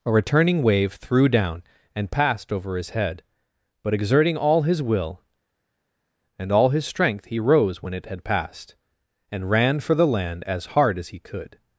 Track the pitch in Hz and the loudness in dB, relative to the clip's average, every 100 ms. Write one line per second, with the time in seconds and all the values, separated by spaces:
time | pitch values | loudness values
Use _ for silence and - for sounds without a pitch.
0 | - 110 - 147 165 175 117 101 98 - | 2 2 4 2 2 2 2 2 0 -4
1 | - 123 139 117 92 82 _ _ _ 107 | 0 2 4 2 0 -6 _ _ _ -8
2 | 101 143 147 113 - 101 95 92 87 113 | -4 -2 -2 -2 -6 -6 -4 -6 -4 -4
3 | 95 82 _ _ _ _ _ _ 107 104 | -4 -6 _ _ _ _ _ _ -2 -2
4 | 104 135 160 156 151 165 151 170 123 104 | 2 2 2 0 0 2 2 -2 0 -2
5 | 80 92 _ _ _ _ _ _ _ _ | -2 -10 _ _ _ _ _ _ _ _
6 | _ _ _ - 95 104 127 151 147 - | _ _ _ -12 0 4 4 2 -4 -2
7 | 170 104 - 113 113 156 101 87 95 92 | -2 -2 -6 -4 2 4 2 -2 -8 -8
8 | - 92 - 98 80 - - _ _ _ | -8 -12 -4 -4 -4 -14 -20 _ _ _
9 | _ _ _ 101 92 107 123 151 - 156 | _ _ _ -8 0 2 2 0 0 2
10 | 165 110 87 85 85 90 - - 131 90 | 2 2 -2 -6 -6 -6 -2 2 2 0
11 | 85 87 - 98 80 _ _ | -8 -14 -12 -12 -12 _ _